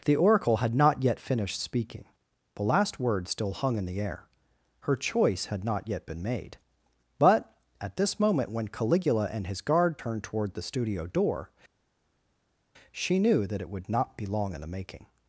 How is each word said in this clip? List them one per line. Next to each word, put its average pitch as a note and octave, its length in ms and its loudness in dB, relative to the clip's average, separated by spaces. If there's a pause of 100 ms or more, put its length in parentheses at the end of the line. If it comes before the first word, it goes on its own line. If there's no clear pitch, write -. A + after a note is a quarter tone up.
The D3 100 6
oracle F3 420 4
had A2+ 160 0
not C#3+ 300 4
yet B2 160 2
finished A2 420 -2
speaking. - 440 -6 (500)
The - 80 -4
last E3 360 2
word G#2 280 0
still G2+ 260 -4
hung B2+ 240 0
in G2 80 -2
the F2+ 160 -4
air. G2 240 -4 (560)
Her C#3 140 2
choice C3 500 0
had G2 200 -6
not A2 240 -2
yet F#2 160 -4
been E2 160 -8
made: A2 340 -6 (640)
but G3+ 380 4 (240)
at G2 160 -6
this G3 200 -2
moment G3+ 320 0
when A2 200 -4
Caligula A#2+ 600 0
and G#2 160 -6
his F#2+ 140 -6
guard E3+ 400 2
turned A2 260 -6
toward G#2+ 300 -4
the - 80 -8
studio G#2 460 -4
door, A2+ 440 -2 (1400)
she - 280 0
knew G3 260 4
that F#2+ 160 -4
it - 80 -8
would F#2+ 180 -8
not A#2 300 -2
be A2 80 -6
long G2 300 -2
in D2 60 -10
the D#2 60 -8
making. F#2 380 -10 (240)